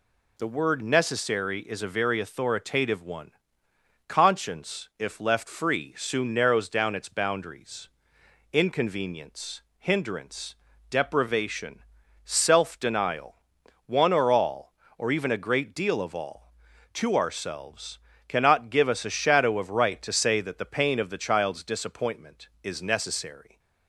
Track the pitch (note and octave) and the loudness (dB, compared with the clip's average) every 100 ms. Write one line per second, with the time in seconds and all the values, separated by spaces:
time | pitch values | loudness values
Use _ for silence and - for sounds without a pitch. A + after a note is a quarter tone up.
0 | _ _ _ _ A2+ B2+ D#3+ D3 A2 D#3 | _ _ _ _ -6 -2 0 0 4 4
1 | E3 B2 - G#2 G2 G2 G#2 G#2 G2+ G2 | 4 -4 -2 -2 -2 -6 -6 -8 -4 0
2 | A#2+ A#2 G2 - B2 G#2+ - C#3 B2+ G2+ | 0 0 -4 -4 -2 -2 -2 -2 0 -2
3 | E2+ E2+ D2+ _ _ _ _ _ _ _ | -6 -12 -12 _ _ _ _ _ _ _
4 | - - F#3 F#3+ - E2 - - - _ | -4 4 6 4 -6 -10 -10 -14 -14 _
5 | G#2+ - G#2+ A2+ - - E3 A2+ C#2+ - | -8 -2 0 0 0 -4 -2 -2 -6 -10
6 | - C3+ B2+ A#2 B2 A#2 G2 A2 A2 G2 | -4 -2 0 2 4 4 2 -2 0 -2
7 | - - G2 G2 F2 C#2 - - - _ | -6 -4 -2 -2 -8 -16 -18 -18 -18 _
8 | _ _ _ _ _ D3 F3+ - A2+ G2 | _ _ _ _ _ 2 2 0 -2 -2
9 | F#2 E2 D2 - - - _ _ - G3+ | -6 -8 -14 -14 -14 -14 _ _ -2 -2
10 | B2+ F2+ C#2 - - - _ _ - C3 | -2 -8 -10 -14 -14 -16 _ _ -2 0
11 | C#3 D3+ A#2 A2+ G#2 - E2 C#2 - - | 2 0 2 0 -2 -8 -10 -14 -20 -20
12 | _ _ - - - E3 E3 - A#2+ A2 | _ _ -4 0 6 6 4 -2 -2 0
13 | F#2+ D#2 C2 _ _ _ _ _ - B2 | -2 -4 -10 _ _ _ _ _ -2 2
14 | E3 F3 B2 B2 E2 C2+ - _ _ _ | 4 4 6 4 4 -2 -16 _ _ _
15 | A2+ D3+ C3+ A2 F#2+ B2+ B2 B2 G3+ C#3 | -2 -2 0 -2 0 -2 -2 -4 -2 0
16 | F2+ E2+ D2 - - _ _ - _ - | -2 -6 -8 -12 -20 _ _ -20 _ -4
17 | A#3 E3+ E2+ - F#2 D2+ C#2 - - - | 0 2 2 -2 -8 -10 -12 -16 -16 -16
18 | - _ - B2 C3+ D3+ A#2 C3+ C3 A#2 | -20 _ -4 2 6 4 4 2 2 0
19 | G#2+ - D3+ D3 B2+ G#2 F#2 G#2+ A2+ F#2 | -4 0 4 4 4 0 -2 2 2 0
20 | - - A#2 A2 F#2+ - G2 - C#3+ B2+ | -4 0 2 0 -2 -10 -8 0 0 0
21 | F#2+ F#2+ - G#2+ G2+ E2+ E2+ A2 G2 - | -2 -6 0 2 2 -4 -8 -6 -8 -4
22 | A#2+ G#2+ D2+ D2 - _ G2+ E2 F#2 A2 | -4 -4 -16 _ -20 _ -10 -8 -2 -2
23 | - - D#2 D2 - _ _ _ | -2 -6 -8 -14 -20 _ _ _